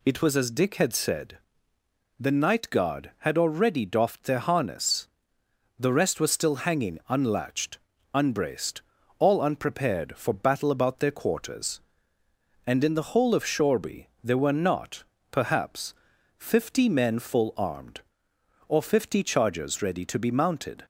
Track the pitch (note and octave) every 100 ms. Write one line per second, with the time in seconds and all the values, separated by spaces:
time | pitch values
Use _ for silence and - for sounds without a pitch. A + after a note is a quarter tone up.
0 | C#3 B2+ D#3+ C#3 B2 A#2 G3+ - D3 -
1 | - D#2 C#2 - _ _ _ _ _ _
2 | _ _ B2+ C#3+ D#3 A3+ - A2+ F2 C#2+
3 | - _ D#3 D#3+ E3 D#3 A3+ D3 G2+ A2+
4 | A#2 - - B2+ C#3 F3 A2 - - -
5 | - _ _ _ _ _ _ - B2+ B2+
6 | F#3 - D#3 - D#3+ C3+ F3 D#3+ G#2 D#2+
7 | - C3+ B2+ G2+ C#2+ - - - _ _
8 | _ C3+ C#3+ G#2 D#2 C2 - - _ _
9 | _ _ F3 F#3+ C#3+ D3+ D3 - C3+ F2+
10 | D2 - - F#2+ C3+ C#3 D3 C3+ B2+ -
11 | D3 - G2+ D#2+ - A1+ - - _ _
12 | _ _ _ _ _ _ - B2+ D3+ D#3+
13 | - A3+ B3 F#3 - - D3 A#2+ D2+ -
14 | - _ A#2+ B2+ C#3+ D3 F3+ G2+ - -
15 | - _ _ - A#2+ D3+ D#2 - - -
16 | _ _ _ _ - A3+ - - B3 C#3+
17 | A#2+ A2+ - B2+ A2 - F#2 C#2+ B1 -
18 | _ _ _ _ _ _ _ D#3 - G#3+
19 | - G3+ - C#3+ A2 E2 C#2+ - G2 F2+
20 | F2+ G2+ A#2+ B2 F3 D#3 - -